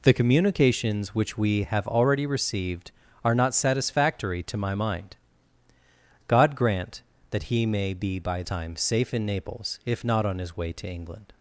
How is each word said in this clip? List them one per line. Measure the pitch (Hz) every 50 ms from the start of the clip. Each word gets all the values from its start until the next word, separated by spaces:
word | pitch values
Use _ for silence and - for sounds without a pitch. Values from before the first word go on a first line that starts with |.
| -
The | 135 123
communications | - 120 120 127 156 185 202 180 - 147 127 117 - - 110 104 104 101 92 -
which | 107 107 - -
we | - 107 107 107 104
have | 98 - 110 104 98
already | 107 110 117 120 135 139 139 143
received | 143 143 131 - - - 101 92 92 87 87 _ - _ _ _ _ _ _ -
are | 117 117
not | 120 123 131 -
satisfactory | - - 135 131 135 127 - - 147 143 156 - - - 98 90 110 110
to | - -
my | 104 98 98 98
mind. | 98 107 110 95 85 98 98 - _ _ _ _ _ _ _ _ _ _ _ _ _ _ _ _ _ _ _ _ _ _
God | - 120 120 143 151 143
grant | 127 123 113 101 92 90 - - - _ _ _ _ _ _
that | - 110 -
he | - 120 113 113
may | 110 107 101 98 95 95
be | 90 101 98 95
by | 92 80 90 90 90 90
time | - 98 87 82 82 82
safe | - - - 120 113 123 - -
in | 117 107
Naples, | 104 101 95 - - - - 98 - - - _
if | 123 120 - -
not | 117 113 110 104
on | 101 95 92
his | 92 85 - -
way | 85 82 82
to | - - 90
England." | 90 85 85 82 - 101 104 - - _